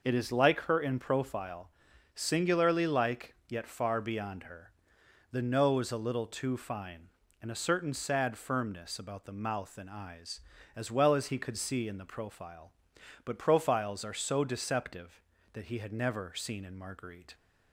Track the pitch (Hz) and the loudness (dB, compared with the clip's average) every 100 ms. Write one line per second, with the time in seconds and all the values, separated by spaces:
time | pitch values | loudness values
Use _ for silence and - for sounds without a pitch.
0 | 131 123 113 123 143 165 - 165 143 131 | 2 0 2 6 6 6 2 2 2 -2
1 | - 135 135 104 92 87 92 _ _ - | 2 0 0 -6 -6 -10 -14 _ _ -20
2 | _ - - 156 175 170 170 170 165 139 | _ -8 0 2 4 6 6 6 4 4
3 | 117 123 - _ _ 117 - - 117 113 | 2 0 -8 _ _ -6 -6 -2 0 2
4 | 110 110 101 92 87 85 87 _ _ _ | 0 -2 -4 -8 -12 -16 -18 _ _ _
5 | _ _ _ 127 123 131 143 135 117 113 | _ _ _ -4 2 6 6 4 0 -2
6 | 113 120 110 - 131 123 - 110 92 82 | -2 -2 -4 -4 -2 -4 -4 -6 -6 -12
7 | 85 _ _ _ 113 113 - 180 165 135 | -18 _ _ _ -8 -4 0 2 0 -4
8 | - 139 127 110 - 131 113 92 87 - | 0 2 0 -2 -2 -2 0 -6 -10 -10
9 | 98 98 - 98 113 107 95 - 95 104 | -10 -12 -10 -4 -2 -2 -6 -12 -12 -10
10 | 95 85 85 - - - - 113 107 120 | -10 -12 -12 -14 -14 -20 -16 -10 -2 6
11 | 147 143 - 131 - 110 - 131 110 98 | 6 6 2 -4 -4 -6 -2 -2 -2 -6
12 | 95 - 107 - 85 82 82 _ _ - | -10 -8 -10 -10 -14 -14 -18 _ _ -20
13 | - - - 117 - 160 156 117 104 101 | -20 -12 -8 0 6 6 6 2 2 -4
14 | 107 101 - 139 135 120 - 127 - 90 | -8 -6 0 2 2 -2 0 0 -2 -14
15 | 87 - _ _ _ 110 98 117 107 110 | -14 -20 _ _ _ -14 -6 -6 -4 0
16 | 123 107 90 - - 104 95 95 92 95 | 0 0 -6 -8 -8 -8 -8 -10 -12 -12
17 | 90 87 90 - _ _ _ | -14 -16 -20 -20 _ _ _